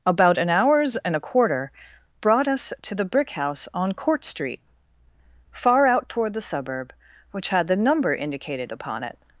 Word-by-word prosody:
About 180 -1 +5
an 170 - 0
hours 275 - +4
and 175 -3 -2
a - - 0
quarter 150 - +1 0.5
brought 225 +6 +4
us 270 -1 0
to 205 - -5
the 205 0 -1
brick 275 +9 0
house 145 - -3
on 185 +2 -2
Court 310 +8 -1
street, - - -3 0.9
far 255 +3 +4
out 250 -1 +3
toward 225 -3 -2
the 220 - -5
suburb, 130 - -5 0.4
which 195 -2 -4
had 180 -3 +1
the 185 - +2
number 275 +8 +2
indicated 140 -3 -7
upon - - -8
it. - - -9
195 Hz, 170 wpm, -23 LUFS, 155-255 Hz, 0.9 s, About